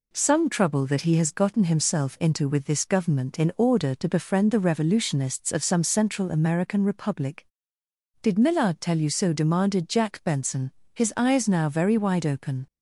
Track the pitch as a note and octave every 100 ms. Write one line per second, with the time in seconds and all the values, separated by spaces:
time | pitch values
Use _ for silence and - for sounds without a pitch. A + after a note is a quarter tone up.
0 | _ - - D4+ D#4+ - F3 D3 C3+ C#3+
1 | E3+ E3 D#3+ - G3+ A#3 E3+ D#3+ - D#3+
2 | C3+ - E3 D3+ C#3 D3 C#3 D3 - F#3+
3 | F3 C#3 B2+ - D#3+ - B3 A#3+ C#3 C3
4 | F#3 F3 - F#3+ G#3 A3 F3+ D#3+ D#3 A3
5 | - C#3+ C3 - - D#3+ - F3 D#3 G#3+
6 | G#3+ - F#3 D#3 E3 E3+ F3+ G3+ G3+ -
7 | - F#3 C3+ - _ _ _ _ _ _
8 | _ _ A3+ F#3+ C#4 E4+ G#3+ D#3+ - E3
9 | D3+ - F#3+ D3+ D#3 E3+ G3 G3 E3 A3+
10 | A3 - - C#3+ C3 C3+ C3 - - -
11 | A3+ - B3 C4+ A3 F3+ D#3 D#3 F#3 A3+
12 | G3+ F3+ D#3 C#3 - C3 C3 _